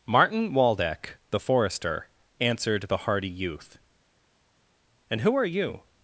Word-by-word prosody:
"Martin 220 +2 +4
Waldeck, 120 -5 +1
the - - 0
forester," - - 0 0.3
answered 110 -4 +1
the - - -1
hardy 100 -3 0
youth; 90 -4 -8 1.3
"and 110 - -2
who 215 +6 +4
are 270 - +3
you?" 190 +3 -3
115 Hz, 120 wpm, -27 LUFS, -, 1.3 s, Martin